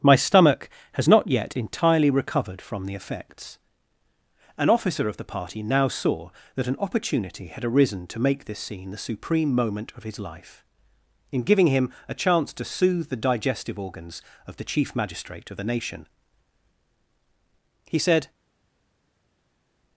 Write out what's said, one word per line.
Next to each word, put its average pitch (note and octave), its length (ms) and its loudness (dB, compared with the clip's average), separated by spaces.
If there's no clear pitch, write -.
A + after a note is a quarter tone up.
My C#3 140 8
stomach E3 520 6
has B2 160 2
not G3+ 200 6
yet A#2+ 300 -2
entirely D3+ 520 2
recovered B2+ 520 -2
from F#2+ 240 -8
the G2 100 -6
effects." - 600 -12
An C#3+ 120 2
officer E3+ 380 2
of G#2 80 -4
the G#2 100 -10
party G#2 380 -8
now C3+ 240 2
saw E2 440 -2
that B2+ 120 -2
an B2+ 120 -2
opportunity B2 680 -4
had - 160 -10
arisen A#2 440 2
to - 120 -10
make C#3 240 0
this - 160 -10
scene F#2+ 320 -10
the - 160 -10
supreme D3+ 460 -2
moment G#2+ 420 -2
of G#2 80 -16
his A2 160 -10
life, - 460 -14
in C3 120 -2
giving F#3 240 6
him C3 260 2
a A#2+ 40 -6
chance E3+ 400 0
to - 120 -6
soothe F3+ 440 0
the C3 60 -4
digestive A#2 640 -2
organs F2 420 -10
of - 120 -14
the A2+ 80 -8
Chief - 320 -2
Magistrate F2+ 520 -6
of G2 100 -10
the G2 80 -6
nation. A2 420 -4
He D#3+ 120 -2
said D#3+ 300 2